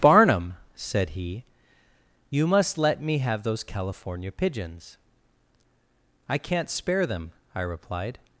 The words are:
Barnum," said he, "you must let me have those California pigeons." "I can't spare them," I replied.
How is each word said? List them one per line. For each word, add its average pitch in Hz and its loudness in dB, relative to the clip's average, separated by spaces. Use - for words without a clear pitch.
Barnum," 147 6
said - -2
he, 92 -8
"you 147 0
must 185 2
let 151 2
me 151 -2
have 113 -2
those 110 -2
California 92 -6
pigeons." 95 -6
"I - -2
can't 175 -4
spare 185 -2
them," 85 -6
I 92 -4
replied. 90 -6